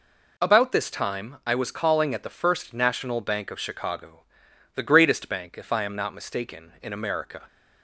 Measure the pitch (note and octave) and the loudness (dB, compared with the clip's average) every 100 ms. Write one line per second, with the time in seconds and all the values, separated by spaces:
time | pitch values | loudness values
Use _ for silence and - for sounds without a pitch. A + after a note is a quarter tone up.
0 | _ _ _ _ F3+ G#3 B3+ E3+ - - | _ _ _ _ 6 6 6 0 -2 -4
1 | A2 G2 G#2+ C#3 - B2 B2+ - D#3+ D#3 | -2 -2 -8 -8 -2 0 0 0 2 4
2 | D#3 A2+ - - F3 F3 - A#2 B2 - | 2 -2 -6 -2 0 0 -6 0 0 0
3 | B2+ A#2+ G#2+ G#2 G#2 F#2 - - F#2+ F2 | -4 -4 -2 -4 -4 -10 -10 -6 -6 -6
4 | E2 E2 _ _ _ _ _ - A#2 D#3 | -10 -20 _ _ _ _ _ -10 6 6
5 | D#3 B2 - F#2+ F2+ - - A2+ G2+ G2+ | 6 2 -2 -8 -8 -14 -4 -2 -2 -4
6 | G2+ D#2+ - B2+ B2 E2 E2 - A#2+ G#2 | -6 -6 -8 -6 -6 -12 -18 -14 -10 -6
7 | G#2+ F2 - D#2+ - _ _ _ | -4 -4 -6 -14 -18 _ _ _